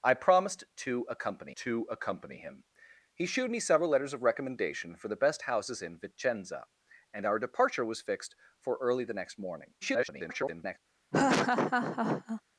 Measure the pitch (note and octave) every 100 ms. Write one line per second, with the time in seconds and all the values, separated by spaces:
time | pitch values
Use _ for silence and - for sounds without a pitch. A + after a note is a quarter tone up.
0 | B2+ B2+ - F#3 G3 - - - - B2
1 | A#2+ A#2 A2 G2 A2 - B2 A#2 - A2
2 | - F#2+ - C2+ D2+ C2+ _ _ - -
3 | _ - F3+ - B3+ A#3 - D#3 E3+ C#3
4 | C#3 C3+ A#2+ - C3+ A#2+ F2+ D2 E2+ E2+
5 | G#2+ G#2 C#3 D3+ - A#2 G2+ A2+ E2+ E2+
6 | G2 - B2+ A2 F#2 C#2+ - _ _ -
7 | _ G#2 G2+ G#2+ - - B3+ - A2+ A2+
8 | - G2 - _ _ _ - A#2+ B2+ B2+
9 | A#2 G2 F2 - F#2+ D#2+ - _ - F#3
10 | - - E2+ - - E2 F#2 E2+ _ _
11 | _ - C4+ B3 B3 B3 A#3 B3 B3 -
12 | A3+ - - A3 _